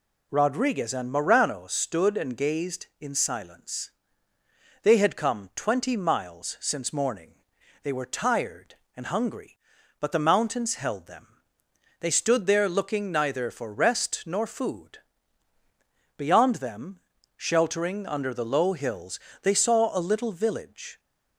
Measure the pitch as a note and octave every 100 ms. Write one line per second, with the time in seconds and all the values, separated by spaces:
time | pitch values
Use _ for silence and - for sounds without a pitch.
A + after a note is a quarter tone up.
0 | _ _ _ C#3+ C#3+ C3+ C#4+ D#3+ A2+ B2+
1 | B2 C#3+ D3+ B3 G#3+ F#2+ F#2 - - E3
2 | G3 G3+ C#3+ A#2+ C#3+ D#3 F3+ E3+ - _
3 | C#3+ C#3 - A#2+ F2+ E2+ - - - _
4 | _ _ _ _ _ _ _ _ G3+ A3+
5 | G3+ - D3 G#2+ G2 - - B3+ B3 A#3
6 | F3 B2+ F2+ E2+ - - - C#3+ B2 D3
7 | C#3 G2 D#2+ _ _ _ _ _ C#3+ C3
8 | B2 - B3 A3+ A2 E2+ F#2+ - _ -
9 | B2 F#3+ A#3+ A2 - _ _ _ _ _
10 | D3 D#3 D3+ F#3+ A3+ B3 A#3 - C#3 G2+
11 | E2+ D#2+ _ _ _ _ _ _ _ _
12 | E3+ - A3 B3 F#3 G#3 G3+ F3 F#3+ G#3+
13 | G3+ D#3+ D3 B2+ A#2+ - A2+ G#2+ F#3 A#3
14 | - - E3 F#3 A3+ - B3 G#2 D#2+ -
15 | _ _ _ _ _ _ _ _ _ _
16 | _ - C#3+ G3 C4 E3+ B2+ G#2 D#3 F#3
17 | _ _ _ _ - E3 D#3+ E3 F3 G3+
18 | G3 D3 C3 A#2+ A2+ C#3+ F3+ E3 C3+ F#2+
19 | F2+ - - - F#3+ G3+ - A3+ A3 F#3+
20 | F3 G#3+ A#3 E3+ A3 C3+ D#2 - - -
21 | _ _ _